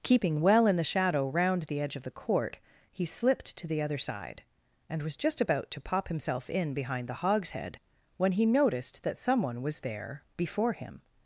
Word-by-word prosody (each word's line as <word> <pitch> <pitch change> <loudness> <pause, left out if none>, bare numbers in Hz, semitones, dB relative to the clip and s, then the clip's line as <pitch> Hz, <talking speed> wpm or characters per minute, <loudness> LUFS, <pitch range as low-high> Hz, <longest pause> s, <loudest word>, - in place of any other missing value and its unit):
Keeping 185 - +3
well 215 +6 +7
in 195 -3 +4
the 165 - +1
shadow 160 -5 +2
round 180 +3 +1
the 145 -1 -4
edge 145 -1 -3
of 140 - -9
the 130 - -8
court, - - -2 0.3
he 180 - -4
slipped 250 +10 +2
to 170 - -2
the 155 -1 -1
other 150 -1 -2
side, - - -3 0.5
and 160 -1 -4
was 155 -1 -3
just 310 - 0
about 245 - 0
to 145 - -6
pop 185 +7 -2
himself 135 -6 -4
in 170 -5 -1
behind 130 -3 -4
the 125 - -6
hogshead 190 +2 0 0.4
when 190 +1 +2
he 220 +4 +3
noticed 225 - +2
that - - -3
someone 190 - +1
was 150 +3 0
there 130 +7 -8
before 210 +7 0
him. - - -13
165 Hz, 195 wpm, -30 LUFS, 145-195 Hz, 0.5 s, well